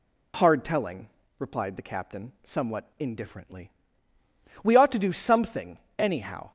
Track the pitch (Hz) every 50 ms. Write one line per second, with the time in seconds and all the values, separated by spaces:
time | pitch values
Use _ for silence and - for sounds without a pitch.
0 | _ _ _ _ _ _ - - 190 165 156 131 - - 170 147 110 87 92 95
1 | 101 - _ _ _ _ _ _ 135 - - 117 101 98 95 107 - - 113 95
2 | 90 _ - 98 101 131 _ _ _ - - 156 131 113 110 104 - _ _ _
3 | 151 127 110 101 107 - - 98 87 _ 90 92 85 - _ _ _ _ _ _
4 | _ _ _ _ _ _ _ _ _ _ - - - 214 233 247 277 269 - 208
5 | 196 190 165 - - - 226 233 226 - - 113 85 90 82 - _ _ _ -
6 | 208 202 175 123 98 107 95 90 92 -